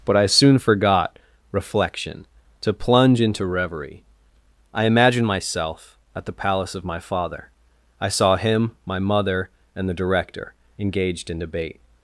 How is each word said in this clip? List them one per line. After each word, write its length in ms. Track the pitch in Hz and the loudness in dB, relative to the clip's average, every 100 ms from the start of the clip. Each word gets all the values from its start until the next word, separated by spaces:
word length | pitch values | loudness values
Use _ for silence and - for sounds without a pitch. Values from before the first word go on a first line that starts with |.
But 120 | - 101 | 2 2
I 80 | |
soon 340 | 101 - 139 131 | 4 6 6 6
forgot 600 | - 104 101 95 80 - _ _ _ | 4 2 4 2 0 -10 _ _ _
reflection, 720 | 98 - 104 92 - - 82 - _ _ _ | -8 -4 -2 -2 -4 -12 -14 -20 _ _ _
to 120 | - | -4
plunge 480 | 104 - 123 131 123 | -4 2 4 6 4
into 260 | 110 104 95 | 2 -2 -4
reverie. 600 | 90 90 80 69 78 _ _ _ _ _ _ _ | -4 -4 -8 -12 -16 _ _ _ _ _ _ _
I 120 | 110 110 | -2 2
imagined 420 | 113 127 123 113 | 4 4 4 0
myself 680 | 95 - 87 80 80 - _ _ 95 | -2 -4 -6 -8 -10 -18 _ _ -14
at 100 | - | -14
the 60 | |
palace 440 | - 98 95 90 95 | -6 -2 -2 -4 -8
of 100 | 87 | -8
my 140 | 85 | -10
father; 520 | - 92 85 76 - _ _ _ _ _ | -6 -6 -4 -10 -18 _ _ _ _ _
I 100 | 98 | -6
saw 260 | - 98 92 | 2 2 2
him, 360 | 110 110 113 _ - | 2 0 0 _ -8
my 140 | 95 | -4
mother, 500 | 98 104 95 92 95 _ _ 98 | 0 0 0 -4 -6 _ _ -8
and 140 | 95 | -6
the 40 | |
Director, 600 | 87 92 92 82 - - _ _ - | -2 0 0 -2 -12 -16 _ _ -6
engaged 520 | 101 95 92 87 - | -4 -2 -2 -4 -8
in 100 | 82 | -8
debate. 420 | 82 85 82 - _ _ | -6 -6 -8 -12 _ _